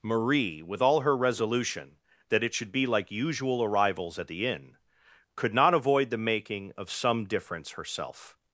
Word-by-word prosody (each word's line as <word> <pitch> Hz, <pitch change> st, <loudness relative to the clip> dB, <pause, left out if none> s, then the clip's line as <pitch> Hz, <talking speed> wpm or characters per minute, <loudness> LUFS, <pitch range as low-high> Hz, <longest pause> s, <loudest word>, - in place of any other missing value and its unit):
Marie, 115 Hz, -, +1 dB
with 100 Hz, +7 st, -9 dB
all 140 Hz, +5 st, +6 dB
her 145 Hz, 0 st, +3 dB
resolution 115 Hz, -, -1 dB, 0.3 s
that -, -, +3 dB
it 115 Hz, -, -1 dB
should 115 Hz, -5 st, -3 dB
be 130 Hz, 0 st, +2 dB
like 105 Hz, -7 st, 0 dB
usual 130 Hz, +1 st, -1 dB
arrivals 100 Hz, -5 st, +1 dB
at -, -, -8 dB
the -, -, -4 dB
inn, 65 Hz, -2 st, -5 dB, 0.6 s
could -, -, -2 dB
not 140 Hz, +7 st, +7 dB
avoid 140 Hz, -3 st, +3 dB
the 115 Hz, -, -2 dB
making 105 Hz, -3 st, -2 dB
of 100 Hz, -4 st, -10 dB
some 115 Hz, -3 st, 0 dB
difference -, -, -5 dB
herself. -, -, -9 dB
115 Hz, 170 wpm, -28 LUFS, 100-130 Hz, 0.6 s, not